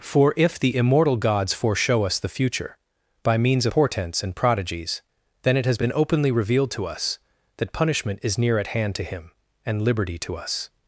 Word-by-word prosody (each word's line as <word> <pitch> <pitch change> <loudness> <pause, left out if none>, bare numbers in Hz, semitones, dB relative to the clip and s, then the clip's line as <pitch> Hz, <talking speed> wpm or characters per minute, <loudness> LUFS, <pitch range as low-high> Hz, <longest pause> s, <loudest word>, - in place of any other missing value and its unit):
For 145 0 +4
if 165 +2 +2
the 130 -1 +1
immortal 130 +4 +4
gods 105 -4 +1
foreshow 115 +1 +1
us 90 - +1
the - - -4
future, 130 -3 -3 0.5
by 115 -1 +2
means 125 +1 +3
portents 105 - 0
and 95 -2 -7
prodigies, 90 -9 -1 0.4
then 130 +1 +3
it 130 - 0
has 125 -4 +1
been 120 +3 -1
openly 155 -2 +2
revealed 120 +3 +1
to - - -4
us - - -3 0.4
that - - -5
punishment 140 -11 -1
is 110 -3 -1
near 120 -2 +2
at 100 - -3
hand 105 -4 -2
to 100 - -5
him, 90 -2 -10 0.3
and 105 -1 -3
liberty 105 -8 -1
to - - -6
us. - - -4
120 Hz, 190 wpm, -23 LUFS, 100-130 Hz, 0.5 s, For